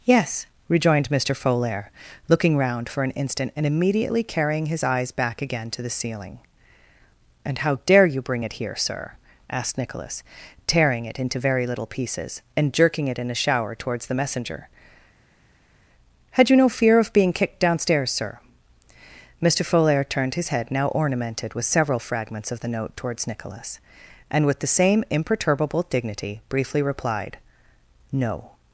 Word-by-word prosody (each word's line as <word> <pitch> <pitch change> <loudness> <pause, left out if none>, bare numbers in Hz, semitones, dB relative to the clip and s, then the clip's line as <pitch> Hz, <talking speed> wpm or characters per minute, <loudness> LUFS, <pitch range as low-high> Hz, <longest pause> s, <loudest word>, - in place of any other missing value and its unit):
'Yes,' 240 - +3 0.2
rejoined 155 -4 +3
Mister 140 0 +1
Folair, 120 -6 -2 0.4
looking 165 -1 +4
round 120 -3 -1
for 140 - -3
an 130 - -1
instant, 135 -2 -4
and 150 0 -2
immediately 200 +9 +1
carrying 155 -5 -1
his 160 +1 -3
eyes 125 0 0
back 120 -1 -3
again 125 -5 -5
to 115 - -6
the 120 - -6
ceiling. 110 -4 -6 1.1
'And 130 - -4
how 140 -2 0
dare 195 +1 +9
you 135 -7 -1
bring 125 -2 -4
it 110 - -6
here, - - -7
sir?' - - -3 0.4
asked - - -3
Nicholas, - - -7 0.4
tearing 140 -9 +3
it 110 - -10
into 130 0 -3
very 130 -2 +1
little 120 -2 -5
pieces, 120 -2 -6 0.2
and 150 -3 +2
jerking 160 0 +3
it 125 - -4
in 120 0 -4
a 120 - -5
shower 115 -1 0
towards 120 0 -5
the 130 - -4
messenger. 130 -3 -5 1.6
'Had 255 0 +6
you 265 - +8
no 260 -1 +7
fear 225 0 +6
of 225 - +2
being 190 -4 +5
kicked 195 0 -2
downstairs, 165 -7 +2
sir?' - - -4 1.0
Mister 170 +1 +4
Folair 155 -4 +4
turned 130 -1 -2
his 175 0 -3
head 120 +1 -3
now 135 +1 +1
ornamented 120 -7 -3
with 120 0 -2
several 145 -3 +2
fragments 110 -1 -6
of 120 - -6
the 120 - -6
note 115 -2 -6
towards 120 -1 -5
Nicholas, 110 - -10 0.5
and 150 +1 +2
with 140 -1 +1
the 145 - -4
same 195 +7 +5
imperturbable 155 -1 0
dignity, 110 - -5
briefly 135 +2 -1
replied 120 -8 -4 0.8
'No. 115 - -3
135 Hz, 160 wpm, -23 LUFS, 120-160 Hz, 1.6 s, dare